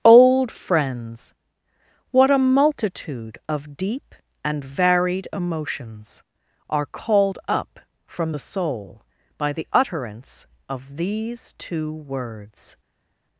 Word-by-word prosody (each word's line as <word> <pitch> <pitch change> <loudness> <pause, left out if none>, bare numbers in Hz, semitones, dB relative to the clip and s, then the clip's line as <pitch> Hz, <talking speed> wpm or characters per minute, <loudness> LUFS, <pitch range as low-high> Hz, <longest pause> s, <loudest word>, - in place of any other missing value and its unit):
Old 255 +2 +10
friends! 125 - -2 0.7
What 265 +1 +6
a 275 - +6
multitude 215 - +1
of 150 -2 -5
deep 210 - -4 0.3
and 150 -2 -2
varied 180 +5 +2
emotions 145 - -5 0.5
are 150 -1 0
called 200 0 +2
up - - -2 0.3
from 165 -2 -3
the 150 - -3
soul 135 - -3 0.4
by 145 0 -1
the 160 - -5
utterance 130 - -1 0.2
of 135 +2 -8
these 220 +6 -4
two 155 -2 -4
words! 120 -8 -7
155 Hz, 105 wpm, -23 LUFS, 135-205 Hz, 0.7 s, Old